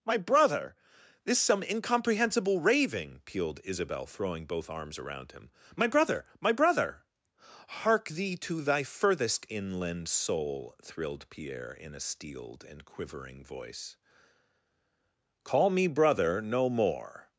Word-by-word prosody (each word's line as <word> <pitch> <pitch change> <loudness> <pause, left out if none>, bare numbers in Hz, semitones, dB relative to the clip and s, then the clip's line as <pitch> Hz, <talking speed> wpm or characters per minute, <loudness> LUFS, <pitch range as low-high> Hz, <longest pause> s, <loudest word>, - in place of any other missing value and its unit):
"My 230 +1 +1
brother! 275 - +3 0.5
this 245 - +3
some 200 - +4
incomprehensible 225 -2 +1
raving," 155 - +2
pealed 75 -3 -5
Isabel, 95 -2 -5
throwing 80 -4 -6
both 80 +2 -5
arms 80 -1 -9
around 70 -2 -10
him; - - -21 0.2
"my 225 - +3
brother, 315 - +2
my 210 - +3
brother!" 315 +9 +2 0.6
"Hark 220 -2 +1
thee 185 +4 -4
to 165 -2 -5
thy 145 0 +2
furthest 165 - +1
inland 90 -5 -6
soul" 70 -4 -2
thrilled 70 0 -9
Pierre 60 - -11
in 80 -2 -16
a 70 - -14
steeled 70 +1 -9
and - - -19
quivering 65 +1 -12
voice. - - -12 1.5
"Call 195 - +4
me 185 0 +3
brother 155 -6 +3
no 125 +4 0
more! 120 -2 -2
145 Hz, 130 wpm, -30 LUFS, -, 1.5 s, some